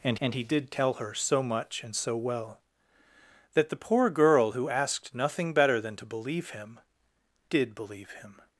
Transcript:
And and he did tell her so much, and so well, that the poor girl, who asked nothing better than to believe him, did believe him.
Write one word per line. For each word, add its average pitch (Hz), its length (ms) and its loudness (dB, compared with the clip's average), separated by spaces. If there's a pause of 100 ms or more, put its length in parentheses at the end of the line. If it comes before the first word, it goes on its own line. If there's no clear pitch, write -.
And 120 160 0
and 131 140 -2
he 123 120 -4
did 143 280 -2
tell 131 220 0
her 104 200 -10
so - 280 0
much, 113 420 -4
and 110 100 -12
so 117 220 -4
well, 113 440 -6 (920)
that 156 140 4
the 165 80 -6
poor 247 320 2
girl, 151 440 6
who 127 180 -4
asked 135 440 -4
nothing 147 380 -2
better 139 280 4
than 107 160 -8
to 117 100 -14
believe 113 440 -8
him, 107 300 -16 (720)
did 127 240 2
believe 101 380 -12
him. - 280 -18 (200)